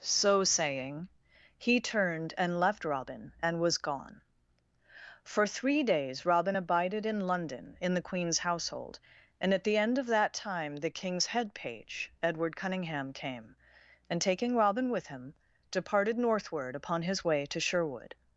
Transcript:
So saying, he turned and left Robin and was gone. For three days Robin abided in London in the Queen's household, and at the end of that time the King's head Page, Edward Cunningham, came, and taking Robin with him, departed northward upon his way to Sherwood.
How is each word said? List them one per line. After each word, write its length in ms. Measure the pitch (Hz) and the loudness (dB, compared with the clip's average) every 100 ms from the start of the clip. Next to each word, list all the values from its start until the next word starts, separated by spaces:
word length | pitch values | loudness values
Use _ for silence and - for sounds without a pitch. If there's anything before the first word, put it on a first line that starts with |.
So 400 | - - 202 196 | 0 4 6 6
saying, 680 | 190 - 151 135 131 147 185 _ _ - - _ | 4 2 2 -2 -6 -8 -12 _ _ -20 -20 _
he 200 | - 240 | 2 2
turned 540 | - 220 185 160 160 | 2 0 0 0 -4
and 240 | - 175 175 | -2 0 4
left 260 | 180 214 | 2 2
Robin 480 | 160 139 127 123 135 - | -2 -2 -4 -12 -14 -2
and 220 | 170 170 | -2 2
was 160 | 170 - | 2 2
gone. 460 | 160 139 - - _ _ _ _ _ _ _ - - - | -2 -4 -8 -20 _ _ _ _ _ _ _ -20 -20 -20
For 220 | - - | -2 2
three 380 | 208 - 262 294 | 2 2 2 2
days 420 | 247 160 135 131 | 4 2 0 -2
Robin 320 | 175 170 175 196 | 4 4 4 0
abided 500 | 175 175 180 214 214 | 2 2 2 0 -2
in 140 | 214 | -2
London 560 | 185 180 160 123 - - | 0 0 -2 -8 -12 -4
in 140 | 180 180 | 0 0
the 120 | - | 0
Queen's 320 | 180 170 160 | -2 0 0
household, 600 | 175 170 - 123 123 - _ - _ _ | 0 -2 -4 -8 -10 -14 _ -20 _ _
and 120 | 185 | 2
at 120 | 190 | 2
the 120 | 214 208 | 2 2
end 220 | 214 254 | 2 0
of 80 | 240 | 2
that 280 | 220 208 | 2 2
time 420 | - 214 175 151 147 | -2 -6 -4 -4 -4
the 140 | 156 | -4
King's 360 | - 190 180 - | -4 -4 -2 0
head 260 | 233 220 | -2 -2
Page, 600 | - 127 113 - - - - | -8 -10 -10 -12 -10 -10 -2
Edward 340 | 165 160 165 156 | -2 0 -2 -2
Cunningham, 560 | 190 185 165 151 135 | -4 -4 -2 -4 -6
came, 440 | 135 147 123 127 - _ - - _ _ | -8 -8 -10 -14 -20 _ -20 -20 _ _
and 140 | 170 | 0
taking 320 | 196 185 240 | 0 0 2
Robin 340 | 240 208 202 254 | 4 4 2 0
with 180 | 214 - | -2 -4
him, 260 | 135 127 - _ _ _ | -12 -12 -18 _ _ _
departed 440 | 190 - 208 202 233 | -4 2 2 2 2
northward 600 | 240 214 - 160 127 156 | 2 2 0 -6 -4 -6
upon 260 | - 170 | -2 -2
his 220 | 170 196 | 0 0
way 200 | 170 151 143 | 2 2 0
to 120 | 170 | -2
Sherwood. 560 | - 180 160 120 - - _ | 0 2 0 -4 -12 -18 _